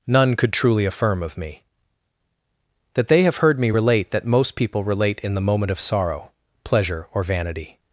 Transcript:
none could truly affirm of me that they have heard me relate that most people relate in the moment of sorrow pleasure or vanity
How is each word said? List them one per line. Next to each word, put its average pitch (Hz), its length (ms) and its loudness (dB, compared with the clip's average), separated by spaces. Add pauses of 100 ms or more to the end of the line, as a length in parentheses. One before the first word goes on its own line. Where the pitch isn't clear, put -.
none 131 280 2
could 113 180 0
truly 110 320 2
affirm 95 380 -2
of 80 140 -10
me 80 260 -12 (1300)
that 120 140 0
they 170 160 6
have 180 140 2
heard 151 220 2
me 120 120 0
relate 110 420 2
that - 140 -4
most 123 300 2
people 107 280 -2
relate 104 380 -2
in 101 140 -4
the 98 60 -2
moment 104 300 0
of 92 100 -4
sorrow 87 500 -2 (320)
pleasure 87 500 -2
or 101 100 -2
vanity 85 560 -6 (140)